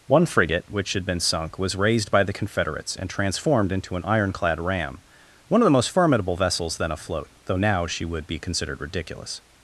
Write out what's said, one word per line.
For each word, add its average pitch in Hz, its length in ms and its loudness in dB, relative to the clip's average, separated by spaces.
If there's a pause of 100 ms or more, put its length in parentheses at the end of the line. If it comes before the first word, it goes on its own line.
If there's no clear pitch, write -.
One 160 180 6
frigate, 87 440 2
which 101 240 -4
had 92 120 -2
been 90 140 -2
sunk, 80 400 -4
was 92 160 0
raised 104 360 2
by 101 120 6
the 95 100 -2
Confederates 82 640 -4
and 92 140 -6
transformed 101 640 0
into 95 240 -4
an 85 100 -4
ironclad 98 540 0
ram, 85 420 -4 (460)
one 220 140 4
of 226 40 6
the 147 120 6
most 117 120 2
formidable 117 460 2
vessels 87 420 -2
then 82 140 -2
afloat, 76 360 -6 (180)
though 95 120 0
now 95 280 2
she 85 200 -6
would 80 220 -6
be 80 120 -6
considered 73 420 -6
ridiculous. - 600 -8 (220)